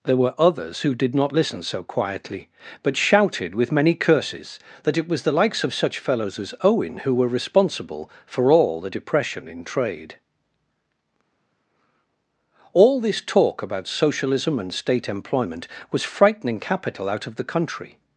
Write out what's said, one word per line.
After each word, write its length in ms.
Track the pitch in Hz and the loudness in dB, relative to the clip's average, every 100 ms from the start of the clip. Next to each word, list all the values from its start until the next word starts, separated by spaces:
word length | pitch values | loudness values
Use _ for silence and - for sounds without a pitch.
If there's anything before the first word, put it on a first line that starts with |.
There 140 | - 127 | 2 4
were 160 | 127 - | 2 4
others 440 | 170 156 82 - | 2 2 -8 -2
who 140 | 151 | -2
did 180 | 120 131 | 0 0
not 180 | 139 143 | 2 2
listen 300 | 147 151 107 | 0 0 -4
so 220 | 82 98 | -6 -8
quietly, 680 | 87 - 98 95 - 98 - _ - - | -6 -4 -4 -6 -8 -12 -12 _ -20 -4
but 160 | - 135 | -2 0
shouted 560 | - 208 208 - 85 | 4 6 4 0 -6
with 180 | 98 123 | -2 0
many 220 | 151 156 | 4 2
curses 640 | 165 - 156 - - - - - - | 2 2 2 2 -10 -14 -18 -20 -4
that 140 | - 156 | -2 -2
it 100 | 165 | -2
was 160 | 160 | -2
the 100 | 160 | 0
likes 300 | 147 214 - | 2 0 0
of 120 | 143 | -4
such 240 | - 143 - | -2 -2 -2
fellows 400 | - 120 104 104 | -2 -2 -2 -6
as 160 | 98 - | -10 0
Owen 360 | 190 220 85 90 | 2 2 -2 -4
who 160 | 135 | -2
were 140 | 123 123 | 2 2
responsible 840 | 123 - 196 190 - 82 76 76 - _ | 0 2 4 4 -2 -10 -10 -12 -16 _
for 240 | - 127 | 2 6
all 300 | 165 113 82 | 6 6 0
the 100 | 92 | -6
depression 600 | 98 - 151 123 - 80 | -8 -2 -2 -2 -8 -12
in 180 | 85 | -14
trade. 520 | 82 - 117 80 80 - _ _ _ _ _ _ _ _ _ _ _ _ _ _ _ _ _ _ _ _ _ _ _ _ - | -6 -2 -2 -4 -12 -20 _ _ _ _ _ _ _ _ _ _ _ _ _ _ _ _ _ _ _ _ _ _ _ _ -2
All 280 | 170 226 277 | 6 6 6
this 200 | 220 - | 0 -2
talk 440 | - 202 120 - | 0 2 2 0
about 240 | 95 98 92 | -8 -8 -6
Socialism 720 | - 151 - 135 135 165 135 | -2 -2 0 -2 0 0 -2
and 120 | 92 | -4
State 360 | - - 123 117 | -6 -2 -2 -2
employment 600 | 101 - 135 101 82 - - - | -8 -2 -2 -2 -6 -12 -18 -6
was 140 | 135 | -6
frightening 560 | - - 202 220 123 107 | -6 4 4 4 -6 -6
Capital 500 | - 95 123 - 98 | -4 -6 -6 -6 -4
out 160 | 110 - | -4 -6
of 100 | 110 | -8
the 100 | 127 | -4
country. 520 | 165 175 - - - _ | -2 -2 -6 -12 -18 _